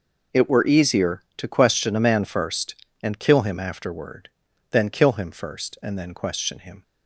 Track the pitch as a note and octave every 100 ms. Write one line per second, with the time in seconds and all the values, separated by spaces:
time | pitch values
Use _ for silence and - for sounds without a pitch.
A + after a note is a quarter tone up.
0 | _ _ _ B2+ B2 B2 - D3 C#3+ G#2+
1 | F2 F2+ _ - A2 - B2 - A2+ G#2+
2 | A#2 A2 G2 G2 E2 - - - _ _
3 | A2 G#2 - C#3+ G#2 F2+ F#2+ - F#2 E2+
4 | D2 - - _ _ _ _ A#2 G#2 -
5 | C#3+ A2+ F2 - D#2 - - - G2 G2
6 | F2+ F2 F#2 - - - F#2 G2 _ _